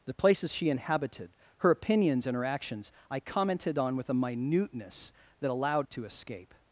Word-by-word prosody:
The 130 - -6
places 190 -2 +4
she 165 - +1
inhabited, 130 - -2 0.2
her 180 - +7
opinions 165 - +3
and 130 -1 -1
her 125 +1 -1
actions 130 -6 -4 0.2
I 135 - -3
commented 180 -1 -1
on 130 -2 +1
with 130 -1 -5
a - - 0
minuteness 125 - -1 0.3
that 140 -2 -1
allowed 140 +2 +1
to 120 - -7
escape. 105 - -7
135 Hz, 170 wpm, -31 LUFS, 125-165 Hz, 0.3 s, her